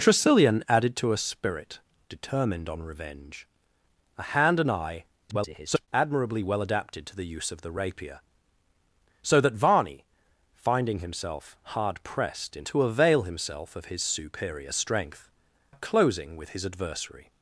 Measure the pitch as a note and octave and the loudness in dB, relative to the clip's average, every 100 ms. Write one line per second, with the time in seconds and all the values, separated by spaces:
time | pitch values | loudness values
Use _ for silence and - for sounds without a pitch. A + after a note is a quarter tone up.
0 | - G3+ D4+ C4+ C3+ G#2+ - A#2 A#2+ A#2+ | 6 6 6 8 8 6 4 4 4 0
1 | A#2+ G#2+ - - G#2+ D#2+ D2+ - _ _ | 0 0 -2 -4 -4 -4 -10 -20 _ _
2 | _ E2+ - C3+ B2 F2 E2 D#2+ D#2+ D#2 | _ -16 -6 -2 0 -2 -6 -8 -10 -10
3 | D#2 C#2+ C#2+ - - _ _ _ _ _ | -12 -12 -16 -18 -20 _ _ _ _ _
4 | _ - - C#3+ D#3 E3+ D3+ F#2+ D#2+ E2+ | _ -14 -2 4 4 4 2 0 -4 -8
5 | - _ _ G#2 G#2 - D2+ - _ A#2+ | -14 _ _ -4 -4 -8 -2 -2 _ 0
6 | D3+ C#3+ A#2+ A2 F#2+ G#2 G2 G#2 - - | 0 0 -2 -2 0 -2 0 -2 -4 -14
7 | - G2 F2+ D#2+ - E2+ E2+ F2+ F#2+ - | -12 -10 -10 -8 -8 -8 -10 -6 -6 -6
8 | C#2+ C#2+ _ _ _ _ _ _ _ _ | -14 -14 _ _ _ _ _ _ _ _
9 | _ _ - D3 C3 A2 D3+ G3+ F#2 C#2 | _ _ 4 4 4 2 4 6 2 -8
10 | _ _ _ _ _ _ - B2 A#2+ G2+ | _ _ _ _ _ _ 0 2 0 -2
11 | F2 E2 F2+ D2+ - - - A2+ G#2 F2 | -6 -8 -8 -8 -12 -20 -8 -4 -4 -4
12 | - - G2+ - - - D2 D3 B2+ A2+ | -8 -4 -4 -6 -12 -10 -2 0 2 4
13 | E3 D3+ F2+ E2 - D2+ E2+ F2+ - F2 | 6 4 0 -6 -8 -8 -10 -12 -10 -6
14 | - - D2+ - F#2+ D2+ C#2 - - A2 | -4 -6 -8 -6 -6 -6 -6 -6 -2 -2
15 | D2 - - _ _ _ _ _ - A3 | -4 -12 -20 _ _ _ _ _ 0 4
16 | E3 F2 C#2+ D#2+ D2+ F#2+ F#2 F2 F2 D2+ | 4 2 -8 -12 -10 -8 -8 -6 -6 -6
17 | - - - _ | -10 -14 -20 _